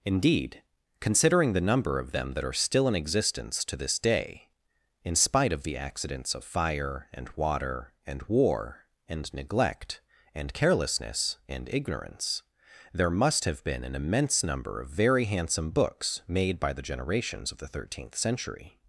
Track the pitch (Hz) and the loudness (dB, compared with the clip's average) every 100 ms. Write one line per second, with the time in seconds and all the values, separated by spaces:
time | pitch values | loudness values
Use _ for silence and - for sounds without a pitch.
0 | 101 95 139 123 60 - _ _ _ _ | 2 4 4 4 0 -10 _ _ _ _
1 | - 107 160 175 143 92 92 127 80 67 | 2 4 6 6 6 4 4 4 2 -2
2 | 64 - 65 65 65 - - 135 131 95 | -2 -4 -2 -4 -4 -2 2 4 4 2
3 | 76 98 - - 57 - - 69 69 - | 0 0 0 -2 -6 -4 -4 -4 -2 0
4 | 113 101 - - _ _ _ _ _ _ | 2 2 0 -12 _ _ _ _ _ _
5 | 85 82 - 135 131 76 80 65 69 - | -2 2 4 4 2 0 -2 -4 -6 -6
6 | 67 67 62 64 - 87 82 73 69 67 | -6 -6 -4 -6 -2 0 2 0 -2 -6
7 | - - 64 - 78 71 67 64 - _ | -10 -12 -10 -2 0 0 -2 -6 -10 _
8 | - 69 67 117 120 58 57 - _ _ | -10 -10 0 4 4 2 -4 -12 _ _
9 | - 80 73 69 69 107 104 - - - | -8 -6 -6 -8 -2 2 0 -2 -12 -14
10 | _ _ _ 78 71 - 156 151 69 - | _ _ _ -8 -8 0 2 4 2 -2
11 | 57 57 - - - 67 62 - 139 67 | -4 -4 -4 -6 -8 -8 -4 -4 -2 -6
12 | 50 - - - _ _ _ - - 90 | -8 -8 -6 -6 _ _ _ -20 -8 0
13 | 87 90 143 - 95 76 - 64 62 67 | 2 4 4 4 0 -2 -4 -4 -4 -2
14 | 73 113 147 - 87 67 53 50 67 76 | 0 2 2 2 0 -2 -4 -8 -6 2
15 | 113 131 110 101 82 - 80 90 98 - | 4 4 2 0 0 -2 0 2 0 0
16 | - - - 90 95 85 73 67 69 64 | -6 -6 -2 2 2 2 -2 -2 -4 -4
17 | 65 110 - - - - - 71 - - | -2 -2 -2 -6 -8 -8 -10 -10 -10 -12
18 | 62 - 113 117 - - - _ | -10 -4 -2 -2 -6 -10 -14 _